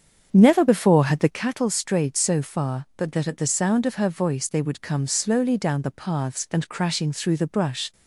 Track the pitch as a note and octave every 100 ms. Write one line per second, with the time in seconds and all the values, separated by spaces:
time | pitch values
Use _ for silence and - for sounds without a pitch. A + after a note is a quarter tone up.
0 | _ _ _ F#3+ A#3+ E4+ B3+ G#3 G3 D#3+
1 | C#3 D3+ D#3 - A#3+ - A#3+ - - F#3
2 | C#3+ - - E3 C#3 - C#3 C3 C#3 -
3 | E3+ D#3+ D#3 D3+ D3+ - F#3 A3+ B3 -
4 | G3+ E3 F3+ C3+ - D#3 D3 C#3+ - C#3+
5 | C#3 - G#3 A#3 B3+ A#3+ F#3 C#3+ C#3 -
6 | - D#3 C3 - - E3+ - - F3 -
7 | D3+ C#3+ - D#3+ E3 G#3+ D#3+ B2+ - _